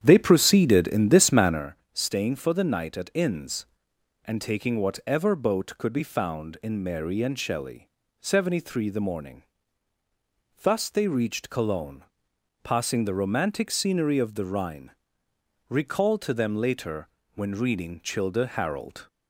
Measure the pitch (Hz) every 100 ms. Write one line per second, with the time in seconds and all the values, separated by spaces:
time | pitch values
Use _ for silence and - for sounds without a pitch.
0 | - 208 - 170 - 202 160 95 82 107
1 | 107 180 - 127 92 78 71 - _ -
2 | - 101 107 135 165 170 185 95 80 -
3 | 98 - 170 82 67 - - _ _ _
4 | _ _ - 110 - 107 123 117 98 -
5 | - 147 202 180 113 95 - - 113 127
6 | 156 - 90 78 80 82 110 107 90 82
7 | 80 101 123 135 - 82 65 60 _ _
8 | _ _ - 196 180 175 - 127 107 104
9 | 101 82 69 62 _ _ _ _ _ _
10 | _ _ _ _ _ _ 190 220 - 208
11 | 208 135 117 - - 127 110 92 71 67
12 | - _ _ _ _ _ - 120 120 120
13 | 104 95 98 120 196 - 220 - 196 180
14 | 151 143 113 107 92 98 90 73 65 _
15 | _ _ _ _ _ _ _ 131 156 -
16 | 208 214 - 117 107 107 123 127 85 80
17 | - _ _ - 101 98 123 104 85 85
18 | - - 95 104 127 - 82 71 - -
19 | - _